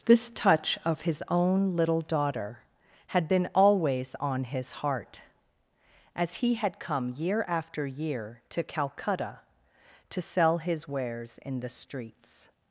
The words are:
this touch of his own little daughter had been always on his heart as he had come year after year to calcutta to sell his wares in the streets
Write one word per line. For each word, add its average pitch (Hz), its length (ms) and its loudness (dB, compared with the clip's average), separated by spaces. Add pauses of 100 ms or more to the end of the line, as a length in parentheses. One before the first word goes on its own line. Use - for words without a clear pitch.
this 233 280 6
touch - 500 2
of 165 180 -2
his 156 280 -2
own 185 460 2
little 165 260 2
daughter 135 640 -2 (440)
had 170 200 2
been 180 260 2
always 175 680 4
on 131 260 -2
his 127 260 -6 (120)
heart 135 380 -4 (960)
as 175 200 -4
he 240 200 2
had 214 240 -4
come 127 340 -2
year 180 340 -2
after 165 380 -2
year 131 640 -6
to 165 140 -4
calcutta 143 760 -4 (680)
to - 120 -2
sell 165 360 2
his 160 300 -2
wares 120 560 -6
in 135 160 -4
the 120 100 -6
streets - 840 -12 (180)